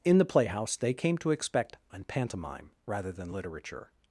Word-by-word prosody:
In 175 Hz, +1 st, +8 dB
the 190 Hz, -, +8 dB
playhouse 110 Hz, -1 st, +2 dB
they 125 Hz, +1 st, +1 dB
came 170 Hz, +4 st, +1 dB
to 160 Hz, -, -1 dB
expect 155 Hz, -, 0 dB, 0.2 s
and 95 Hz, +1 st, -14 dB
pantomime 115 Hz, -, -5 dB
rather 100 Hz, -2 st, -4 dB
than 90 Hz, 0 st, -10 dB
literature. 90 Hz, -5 st, -9 dB
105 Hz, 175 wpm, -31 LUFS, 95-150 Hz, 0.2 s, In